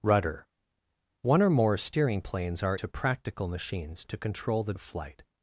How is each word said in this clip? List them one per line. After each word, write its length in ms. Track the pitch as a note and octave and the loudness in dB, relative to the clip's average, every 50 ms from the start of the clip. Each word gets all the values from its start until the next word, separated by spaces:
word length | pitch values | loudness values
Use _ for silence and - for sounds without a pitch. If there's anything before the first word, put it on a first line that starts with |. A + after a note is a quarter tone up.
| - | 6
Rudder 440 | G#2 G#2 G2+ F#2 D#2+ D#2 - - _ _ _ _ _ _ _ _ _ _ _ _ _ _ _ | 6 4 4 4 0 -4 -6 -14 _ _ _ _ _ _ _ _ _ _ _ _ _ _ _
One 220 | - A#2+ C#3+ F3 G#3 | 2 4 6 6 6
or 80 | G3 | 6
more 260 | E3 B2 A2+ G#2+ G#2 | 6 6 4 4 2
steering 440 | F#2+ - - - D#3 D3 C3 G#2 F#2+ | 2 -2 -2 0 0 0 2 0 -2
planes 420 | - - - F#2 F2+ F2 F2 E2+ G2+ | -4 -4 -4 -4 -2 -2 -2 -2 0
are 120 | F#2+ G2 F#2+ | -2 -2 -2
to 100 | - - | -4 -8
practical 580 | - - - C3 C3 - _ - - - G2 | -6 -2 0 0 -2 -2 _ -10 -6 -4 -6
machines 560 | F2 F2 F2 - - G2+ F2+ D#2+ D2+ E2 - - | -4 -4 -6 -6 -6 -6 -6 -6 -8 -10 -12 -10
to 100 | - - | -10 -10
control 480 | G2+ - A2 G#2 - - - A2 A2 A2 | -6 -4 -4 -4 -4 -2 -2 -2 0 0
the 80 | G#2+ | -2
of 80 | G2 F#2+ | -6 -8
flight. 440 | - - - F2+ D#2 C#2 - - - _ _ _ | -10 -10 -8 -8 -8 -8 -14 -20 -20 _ _ _